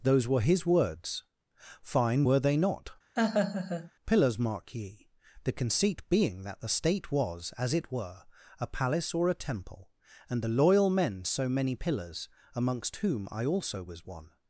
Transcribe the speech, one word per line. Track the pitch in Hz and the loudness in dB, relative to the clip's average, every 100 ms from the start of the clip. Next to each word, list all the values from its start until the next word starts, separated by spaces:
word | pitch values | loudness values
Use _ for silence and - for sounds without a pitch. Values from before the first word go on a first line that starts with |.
Those | 131 135 120 | 4 2 4
were | 131 | 2
his | 113 180 | 4 2
words. | 170 175 101 80 - - _ _ _ _ - - | 4 2 2 -2 -6 -6 _ _ _ _ -20 -18
Fine, | - 135 117 131 | -2 0 2 2
were | 143 135 | 4 4
they | 139 | 4
not? | 147 190 - - - _ - 214 208 185 196 180 170 - _ - | 2 0 -2 -10 -18 _ 0 2 2 0 -2 -4 -6 -8 _ 2
Pillars, | 226 135 107 | 4 4 2
mark | 117 104 - | -2 -4 -8
ye, | 117 101 107 _ _ - - | -12 -12 -16 _ _ -20 -8
the | - | -6
conceit | - 120 - 208 175 - | -2 0 2 2 -2 0
being | 196 160 92 | 2 2 -2
that | 98 - | -12 -8
the | 117 | -2
State | - 160 196 - | 0 2 0 -2
was, | 143 104 85 85 - | -2 -2 -4 -10 -4
as | 123 | -2
it | 160 - | -2 -2
were, | 127 92 95 - - - - | -8 -8 -12 -20 -20 -20 -10
a | - | -8
palace | - 127 160 - | -4 -2 0 0
or | 165 175 | 0 0
a | |
temple, | 175 - 110 92 92 - _ _ - - | -2 -4 -6 -8 -16 -20 _ _ -20 -4
and | 123 | -2
the | 113 | 0
loyal | 117 160 196 196 | 4 6 6 4
men | 190 147 95 | 2 0 -2
so | 90 - 131 | 0 0 0
many | 131 135 | -2 -2
pillars, | 120 175 127 87 80 - _ _ | -2 -2 -2 -4 -10 -14 _ _
amongst | 123 127 123 - - | -2 -2 -2 -4 -2
whom | 208 120 98 | -2 -2 -4
I | 107 | -4
also | 123 190 - 101 | -2 0 -2 -4
was | 87 80 | -10 -12
one. | - 85 78 _ | -12 -14 -16 _